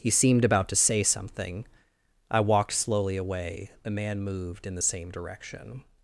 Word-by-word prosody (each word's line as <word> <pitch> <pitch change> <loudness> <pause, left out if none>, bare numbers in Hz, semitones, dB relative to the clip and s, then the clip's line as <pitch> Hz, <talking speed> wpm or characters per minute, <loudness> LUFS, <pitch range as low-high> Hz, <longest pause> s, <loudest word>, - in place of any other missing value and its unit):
He 120 - -1
seemed 125 +2 +5
about 105 -5 +3
to - - -6
say 105 0 +5
something. 100 0 -2 0.6
I 110 - +3
walked 105 -1 +2
slowly 100 -4 -1
away; 95 +1 -7
the 110 - -7
man 105 0 -5
moved 95 -1 -9
in 100 - -9
the 90 - -9
same 90 -1 -1
direction. 105 +8 -13
100 Hz, 170 wpm, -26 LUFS, 95-110 Hz, 0.6 s, seemed